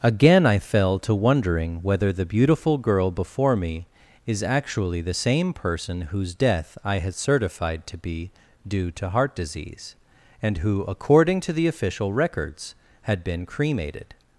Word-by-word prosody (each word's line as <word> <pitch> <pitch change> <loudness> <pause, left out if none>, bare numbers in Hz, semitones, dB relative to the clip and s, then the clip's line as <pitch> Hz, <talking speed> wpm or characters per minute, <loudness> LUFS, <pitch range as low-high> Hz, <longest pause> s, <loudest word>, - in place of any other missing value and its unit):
Again 150 - +7
I 105 - +5
fell 95 -1 +1
to 110 - -1
wondering 90 -8 +1
whether 100 0 +1
the 95 0 -4
beautiful 145 - +3
girl 95 -6 +1
before 130 +9 0
me 85 -4 -5 0.4
is 110 -2 -2
actually 115 -9 -2
the 90 +2 -4
same 145 - +1
person 90 - -5
whose 90 +2 -5
death 90 - 0
I 100 -1 0
had 95 0 -6
certified 85 - -1
to - - -11
be 85 +1 -9 0.3
due 95 -3 -3
to 90 +3 -7
heart 130 +8 +1
disease, 85 -4 -9 0.5
and 105 -5 -1
who, 100 +3 -1
according 160 - +4
to 180 - -4
the 165 +1 +2
official 100 - -3
records, 160 - -3 0.3
had 100 -6 -3
been 90 -1 -5
cremated. 130 - -4
100 Hz, 155 wpm, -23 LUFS, 90-130 Hz, 0.5 s, Again